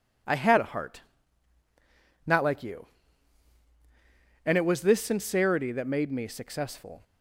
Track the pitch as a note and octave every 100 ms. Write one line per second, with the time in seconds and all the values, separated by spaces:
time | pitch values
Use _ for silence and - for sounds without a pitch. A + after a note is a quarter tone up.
0 | _ _ - C#3+ F3 A3+ - A2 C#2+ -
1 | _ _ _ _ _ _ _ _ _ _
2 | _ _ - E3 D3 C#3 A#2 E2 - _
3 | _ _ _ _ _ _ _ _ _ _
4 | _ _ _ _ D3+ F3 E3+ F3 F3+ G#3+
5 | - G#3+ - F#3+ F#3+ E3+ B2+ A#2+ B2+ C#3+
6 | D3 C3 A2+ - - - C#3 - G2 F2
7 | _ _